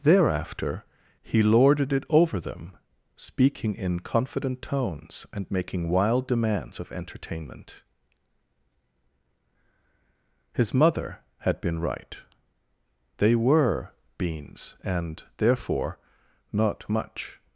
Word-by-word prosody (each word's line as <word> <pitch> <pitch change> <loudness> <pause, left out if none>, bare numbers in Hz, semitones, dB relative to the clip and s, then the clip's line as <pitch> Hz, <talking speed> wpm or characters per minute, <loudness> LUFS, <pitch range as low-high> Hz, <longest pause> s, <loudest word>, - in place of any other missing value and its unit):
Thereafter 150 - +3 0.4
he 110 - +2
lorded 135 +6 +6
it 135 0 +1
over 155 - +5
them, 85 +1 -10 0.4
speaking 130 -6 +1
in 90 -4 -2
confident 130 +5 -2
tones 120 - -3
and 100 -2 -6
making 90 -2 -2
wild 110 +8 +3
demands 110 - 0
of - - -9
entertainment. 80 -2 -9 2.7
His 115 -3 +2
mother 155 +5 +3 0.2
had - - -1
been 85 -1 -2
right. 80 -6 -5 1.0
They 110 +3 +5
were 125 - +3 0.3
Beans 80 -5 -5
and, 85 -3 -3
therefore, - - +1 0.6
not 105 0 0
much. 110 +1 -4
110 Hz, 95 wpm, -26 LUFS, 90-130 Hz, 2.7 s, lorded